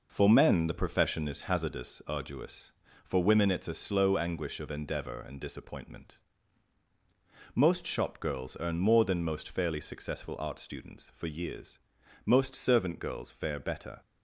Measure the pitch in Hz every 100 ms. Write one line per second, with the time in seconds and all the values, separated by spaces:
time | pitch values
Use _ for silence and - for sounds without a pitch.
0 | _ - 101 120 156 90 82 80 87 -
1 | 80 - 73 71 - 90 80 69 62 -
2 | - 76 71 69 55 - - _ _ -
3 | _ 92 90 107 101 92 - 80 - 98
4 | 98 95 87 80 73 - 76 76 76 76
5 | 64 58 55 69 71 71 - 69 - 55
6 | - - _ _ _ _ _ _ _ _
7 | _ _ _ - - - 147 180 - -
8 | 95 - 80 65 65 - 85 82 101 117
9 | 98 87 85 78 - - 87 78 - -
10 | - 78 - 78 76 73 - - - -
11 | - _ 82 76 85 57 - - _ _
12 | _ - - 127 135 - - 120 90 80
13 | 73 60 62 - 80 73 82 80 65 50
14 | _ _